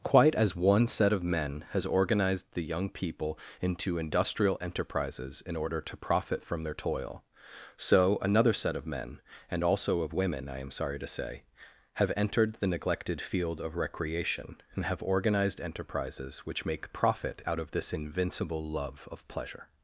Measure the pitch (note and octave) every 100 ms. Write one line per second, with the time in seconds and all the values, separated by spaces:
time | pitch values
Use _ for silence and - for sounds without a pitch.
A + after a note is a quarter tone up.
0 | - B2 C#3+ D3+ G#2+ F2 F#2 G2+ A#2+ -
1 | G2+ G2+ F2 E2+ D2 D2 - G2 D#2+ F#2
2 | F#2+ G#2 F#2+ F#2+ - - D#2 D#2+ F#2+ -
3 | F2 - D#2 D2+ - - F#2 F2+ G2 E2+
4 | D#2+ F2+ G2 - G2+ F#2 F2+ - F2 E2
5 | C#2 - C2+ C#2 - D#2+ D#2 D#2+ - -
6 | - F2 - - - E2+ D#2+ D2+ E2+ D2
7 | B1+ - _ _ - - - - - F#2+
8 | F#2 G#2 G2 G#2 A#2 G#2 F2 D2 D2+ C#2
9 | A#1 C2+ _ - - F2 F2 F2+ - F2+
10 | D#2 E2+ F#2+ C#2 C2+ C2+ C#2 - D2+ C#2+
11 | - - A#1+ A#1+ _ _ - - _ -
12 | G2 F#2+ G#2 - A2 - F#2+ E2+ F#2 E2+
13 | - E2+ - F#2 E2+ D#2+ D#2+ E2 D#2 -
14 | D#2 E2 E2 - - - _ - F2 F#2
15 | F#2 F#2+ G#2 G2+ G2 - E2+ - D#2+ D2+
16 | C2+ - C2+ - - - E2 D#2+ - -
17 | A2+ - C2+ - - E2 D#2+ E2+ - E2+
18 | D2+ E2+ F2+ - E2 D#2+ D#2 D2+ C#2+ C#2+
19 | - E2 - - A#1+ - - _